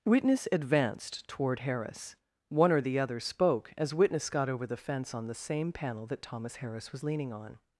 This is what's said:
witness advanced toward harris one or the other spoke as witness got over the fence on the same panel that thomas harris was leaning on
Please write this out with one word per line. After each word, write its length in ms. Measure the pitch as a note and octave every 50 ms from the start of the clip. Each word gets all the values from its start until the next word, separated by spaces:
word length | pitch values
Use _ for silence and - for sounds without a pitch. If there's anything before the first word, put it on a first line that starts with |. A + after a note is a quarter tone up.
| _
witness 420 | G#3+ A3+ C4 - C4 C4+ C4 - -
advanced 760 | F#3 E3+ C#3+ B2 D3+ D3 C3 A2 G#2 A2+ - - - - -
toward 320 | - - - C#3 C3 B2+ A#2+
harris 560 | B2 C3 B2+ A#2+ G#2+ - - - - - - _ _ _ _ _ _ _
one 220 | D3+ D3+ E3 F3+
or 100 | E3 D3
the 160 | B2 C3 C3
other 220 | C3+ C3+ B2 A#2+ A#2
spoke 520 | - - - - - F3 C#3 A2 - - -
as 160 | - D#3 C#3 D3+
witness 380 | D#3+ G3 - - D3+ - -
got 180 | - D3 C3+ C3
over 180 | C3 A#2+ B2+
the 120 | A2 A#2+ -
fence 360 | - - C#3+ C3 B2+ -
on 140 | - A#2 A2+
the 80 | A2+ A#2
same 380 | - - - D#3 D3+ D#3+ E3+
panel 340 | E3 - D#3 C3 A#2 G#2+ A2+
that 160 | A2+ C3+ -
thomas 340 | - - B2 A#2 A2+ A#2+ -
harris 360 | - C3 A#2 A2 A2+ - -
was 120 | - C3
leaning 300 | C#3+ D3 D#3 D3+ C#3+ B2+
on 280 | A2 G#2+ G#2+ A2 A#2 - _ _ _